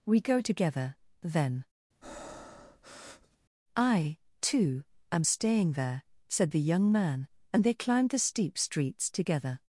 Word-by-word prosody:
"We 225 +1 +5
go 250 +2 +2
together, 160 - -2 0.2
then. 145 -7 -1 2.1
I, 190 -11 +2 0.2
too, 155 - +1 0.3
am 170 -2 +1
staying 210 -1 +3
there," 130 -1 -4 0.2
said 185 -6 +1
the 155 - +1
young 175 +7 +3
man, 150 -11 0 0.2
and 220 - +5
they 235 +1 +4
climbed 250 +2 +2
the 270 - -1
steep 215 - 0
streets 140 -4 -1
together. 145 -8 -3
170 Hz, 125 wpm, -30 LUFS, 140-225 Hz, 2.1 s, We